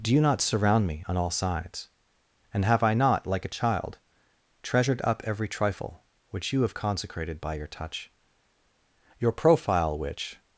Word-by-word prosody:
Do 115 +1 -1
you 145 +4 +7
not 145 -3 +3
surround 105 -1 +4
me 80 +2 -7
on 90 - -2
all 90 0 -1
sides? 90 -1 -3 0.6
and 100 -1 0
have 115 +1 +4
I 110 -1 +4
not, 130 -2 +3
like 95 0 -2
a - - -6
child, - - -2 0.6
treasured 125 +1 +2
up 115 -1 0
every 110 0 -3
trifle 105 -2 -3 0.3
which 95 -2 -4
you 135 -1 +2
have 115 - 0
consecrated 85 -6 -4
by 80 0 -6
your 75 -1 -8
touch? - - -9 1.1
"Your 115 -1 +2
profile, 90 - +4
which 75 - -7
105 Hz, 165 wpm, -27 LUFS, 90-115 Hz, 1.1 s, you